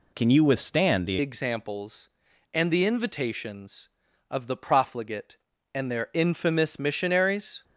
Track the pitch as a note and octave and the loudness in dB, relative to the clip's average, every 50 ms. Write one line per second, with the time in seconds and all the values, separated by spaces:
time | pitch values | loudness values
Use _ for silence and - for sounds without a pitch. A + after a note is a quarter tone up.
0 | _ _ _ - A#2 A2+ C3 D3+ D#3 C#3+ B2+ - - - - D3+ F#3 F3+ A#2 F#2 | _ _ _ 0 4 6 6 6 8 6 4 4 2 0 2 2 2 2 2 2
1 | F2+ G2 F#2+ F#2 C#3+ C#3 A#2+ - C#3 B2 A#2 A2+ - - G#2 G2+ G2+ G#2+ - - | 0 0 0 0 -2 -2 -4 -4 -4 -2 -4 -4 -6 -8 -8 -8 -8 -10 -12 -14
2 | - _ _ _ _ _ _ _ _ _ - E3 E3 E3+ F3+ F3+ F3+ G#3 A#3 A#3+ | -14 _ _ _ _ _ _ _ _ _ -2 0 0 2 2 2 2 2 0 -2
3 | A3+ G#3+ - - C3+ A#2 A2 - - A2 G#2 G2+ G2 G2+ - - - _ _ _ | -2 -4 -4 -4 -4 -4 -4 -6 -8 -10 -10 -12 -14 -14 -16 -16 -16 _ _ _
4 | _ _ _ _ _ _ - C3+ A#2+ A#2 C3 - - - D3+ C3+ C3 - - B2 | _ _ _ _ _ _ -6 -6 -4 -4 -6 -6 0 4 4 4 4 2 -6 -8
5 | A2+ G#2+ G#2+ G#2 - _ - _ _ _ _ _ _ _ - C3+ C3+ B2 A#2+ A#2 | -8 -6 -8 -8 -10 _ -20 _ _ _ _ _ _ _ -8 -6 -4 -2 -2 -4
6 | A2+ - - E3+ E3 F3 E3 - - E3+ E3 D#3+ D#3+ D#3 - - C#3 D3 D3 - | -4 -2 0 2 2 2 0 0 0 0 2 2 2 0 0 -2 -2 -2 -2 -2
7 | - F3 F3+ F3+ F#3 F#3+ G3 G#3 G3+ - - - _ _ _ | -2 0 2 2 2 0 -2 -4 -6 -8 -8 -10 _ _ _